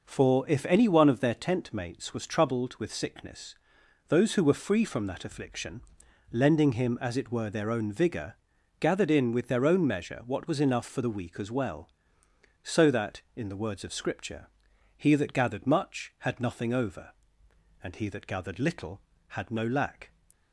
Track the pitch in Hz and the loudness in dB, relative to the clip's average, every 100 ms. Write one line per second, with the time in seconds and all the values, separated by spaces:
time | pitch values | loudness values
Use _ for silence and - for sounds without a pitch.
0 | _ - 131 131 135 143 - 180 240 160 | _ 2 4 4 2 0 4 6 8 8
1 | 147 120 123 110 - 185 - 104 87 - | 8 6 0 0 0 -2 -2 -6 -6 -10
2 | - - - - 156 127 123 - 104 - | -10 -10 -4 2 2 2 -4 -6 -8 -6
3 | - - - - - - _ _ _ _ | -8 -10 -16 -16 -20 -20 _ _ _ _
4 | _ 156 214 - 147 139 - 214 208 131 | _ 4 4 4 4 2 0 0 0 -2
5 | 101 87 - - 98 - - 95 - _ | -6 -6 -12 -12 -14 -10 -12 -12 -18 _
6 | - _ _ 117 143 160 147 113 123 120 | -20 _ _ 2 4 6 4 2 -2 -2
7 | 127 123 107 117 110 107 104 117 107 101 | -4 -4 -4 -4 -4 -4 -4 -2 -4 0
8 | 170 90 76 - _ _ _ _ 156 190 | -2 -2 -10 -16 _ _ _ _ 0 2
9 | 165 151 120 120 - 123 139 185 147 92 | 2 4 2 -2 -2 0 2 4 2 -2
10 | - - 120 131 - 143 143 123 - - | -6 -14 -8 -8 -4 0 2 2 -2 -4
11 | 120 101 87 - 104 123 123 76 - _ | -4 -4 -10 -8 -6 -4 -4 -8 -14 _
12 | _ _ _ _ _ _ - - 156 120 | _ _ _ _ _ _ -2 6 6 6
13 | 104 - _ - 104 98 110 101 92 - | -2 -8 _ -10 -8 -6 -6 -6 -10 -6
14 | - - - 76 - _ _ _ _ _ | -6 -6 -12 -14 -18 _ _ _ _ _
15 | 147 147 135 139 120 98 131 160 - - | 2 2 0 0 -2 -2 0 0 -2 -12
16 | - _ 131 - 120 - 117 123 110 - | -14 _ -8 -4 -6 -4 -4 -2 -4 -8
17 | - _ _ _ _ _ _ _ 95 - | -20 _ _ _ _ _ _ _ -14 -8
18 | 104 101 - 95 90 92 147 - 82 98 | -8 -8 -8 -8 -8 -4 -4 -4 -14 -14
19 | _ _ _ - 95 113 113 139 123 - | _ _ _ -10 -6 -4 -2 -2 -4 -8
20 | - _ _ _ _ | -20 _ _ _ _